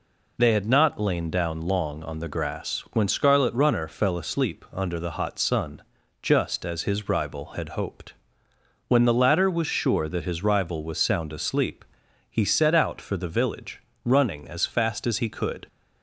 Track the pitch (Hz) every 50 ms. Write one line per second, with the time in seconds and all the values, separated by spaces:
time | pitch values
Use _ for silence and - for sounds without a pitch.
0 | _ _ _ _ _ _ _ - 120 117 110 104 95 107 127 139 156 147 - -
1 | 104 101 90 85 85 82 80 90 85 82 80 80 80 90 95 92 82 - 73 78
2 | 80 - 80 80 82 80 - 82 76 73 76 76 - - - - - - - 113
3 | 107 98 - - - 143 139 143 135 117 113 120 147 151 120 85 80 80 - -
4 | 110 98 90 85 78 - - 143 135 98 78 - - - - 95 95 87 85 85
5 | 82 85 80 - 85 80 - - - - 127 113 82 73 73 - - _ _ _
6 | _ _ _ _ - - 151 131 90 - - - - 87 87 85 - - 101 104
7 | 98 - 98 82 76 73 71 71 73 - - - 82 78 - - 101 - - _
8 | - - - _ _ _ _ _ _ _ _ _ _ _ _ _ _ _ 123 120
9 | 120 120 117 123 123 131 151 170 190 190 175 170 160 - - - - 139 107 87
10 | 78 80 85 87 76 90 85 82 92 104 104 101 92 82 87 80 78 80 78 -
11 | - - 107 87 80 78 76 80 - - - 143 127 85 - _ - _ _ _
12 | _ _ _ _ _ _ _ - 104 - - - 156 151 165 165 120 90 - -
13 | - - 104 85 90 85 82 113 131 117 - - - - - - _ _ _ _
14 | _ 120 123 143 139 104 80 73 71 69 78 90 - - - 120 110 113 110 -
15 | - 123 110 - 120 110 - - 110 87 - - - _ _ _ _ _ _ _